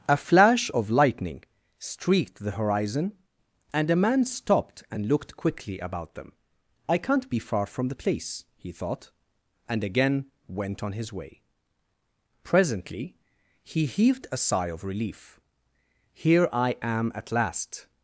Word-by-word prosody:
A 145 - +7
flash 205 +10 +7
of 110 -3 0
lightning 115 - +2 0.3
streaked 185 -2 0
the 105 0 -5
horizon, 105 - -1 0.6
and 155 +2 +1
a 170 - +5
man 230 +8 +4
stopped 240 -5 0
and 105 -1 -5
looked 145 +4 -1
quickly 155 - -4
about 90 -2 -8
them. - - -14 0.5
"I 170 - +3
can't 265 +6 0
be 115 - -2
far 105 -2 -2
from 125 +5 -4
the 135 - -6
place," - - -4
he - - -12
thought, - - -7 0.6
and 110 -3 -2
again 135 +6 +1 0.2
went 100 +1 -6
on 105 -1 -4
his 115 +2 -7
way. 95 - -12 1.0
Presently 160 - +1 0.5
he 160 -2 -1
heaved 245 - +2
a 130 - -3
sigh 90 -7 +1
of 85 +1 -9
relief. 100 +2 -7 0.7
"Here 170 +2 +4
I 125 0 +1
am 115 0 -1
at - - -10
last." 115 -7 -2
125 Hz, 145 wpm, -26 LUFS, 105-170 Hz, 1.0 s, A